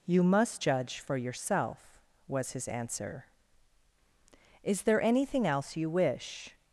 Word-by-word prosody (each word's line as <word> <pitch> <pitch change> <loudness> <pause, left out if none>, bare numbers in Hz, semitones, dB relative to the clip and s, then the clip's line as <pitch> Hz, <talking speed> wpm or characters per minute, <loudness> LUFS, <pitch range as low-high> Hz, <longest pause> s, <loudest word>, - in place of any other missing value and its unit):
"You 180 0 +4
must 205 +3 +4
judge 130 -5 0
for 140 - -3
yourself," 125 -1 -3 0.3
was 130 -1 -3
his 130 -1 -6
answer. 120 +1 -6 1.4
"Is 200 -2 0
there 220 -2 +4
anything 260 +3 +3
else 140 -6 -1
you 160 0 -2
wish?" 180 +1 -1
165 Hz, 125 wpm, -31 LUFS, 130-205 Hz, 1.4 s, You